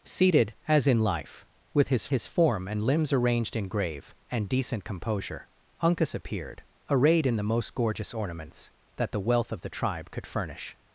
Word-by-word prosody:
Seated, 150 Hz, -, +4 dB
as 150 Hz, -2 st, +5 dB
in 120 Hz, -4 st, +5 dB
life, 90 Hz, -9 st, -2 dB, 0.3 s
with 145 Hz, -3 st, +4 dB
his 130 Hz, -4 st, +2 dB
his 130 Hz, -5 st, 0 dB
form 115 Hz, -, +2 dB
and 105 Hz, 0 st, -2 dB
limbs 145 Hz, +4 st, +2 dB
arranged 120 Hz, -3 st, +2 dB
in 100 Hz, -3 st, -3 dB
grave 90 Hz, -9 st, -4 dB, 0.2 s
and 110 Hz, -5 st, -2 dB
decent 130 Hz, -4 st, 0 dB
composure, 105 Hz, 0 st, -4 dB, 0.3 s
Uncas 165 Hz, -2 st, +2 dB
appeared, -, -, -7 dB, 0.3 s
arrayed 150 Hz, +3 st, +5 dB
in 120 Hz, -3 st, +2 dB
the 105 Hz, -, -2 dB
most 115 Hz, +1 st, -1 dB
gorgeous 110 Hz, -3 st, -1 dB
ornaments 85 Hz, -8 st, -5 dB, 0.3 s
that -, -, -2 dB
the 105 Hz, -, -1 dB
wealth 120 Hz, +3 st, +1 dB
of 105 Hz, -6 st, -6 dB
the -, -, -6 dB
tribe -, -, -3 dB
could -, -, -8 dB
furnish. -, -, -6 dB
115 Hz, 175 wpm, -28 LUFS, 105-135 Hz, 0.3 s, as